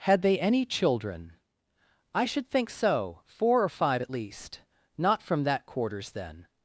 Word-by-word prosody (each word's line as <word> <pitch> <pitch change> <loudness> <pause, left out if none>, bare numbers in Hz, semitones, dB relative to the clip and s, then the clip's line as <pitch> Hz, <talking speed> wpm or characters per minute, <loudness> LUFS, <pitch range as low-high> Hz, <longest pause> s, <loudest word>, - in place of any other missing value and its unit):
"Had 195 -1 +5
they 195 -1 +4
any 245 +8 +3
children?" 105 - -1 0.8
"I 235 - +3
should 265 +1 -3
think 250 -4 0
so! 100 - 0
four 235 +1 +3
or 195 - +1
five 125 -5 0
at 130 +1 -7
least." 115 -6 -9 0.4
"Not 200 +7 +3
from 160 -5 -1
that 140 -1 0
quarters, 105 -5 -6
then." 85 -4 -12
155 Hz, 165 wpm, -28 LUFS, -, 0.8 s, Had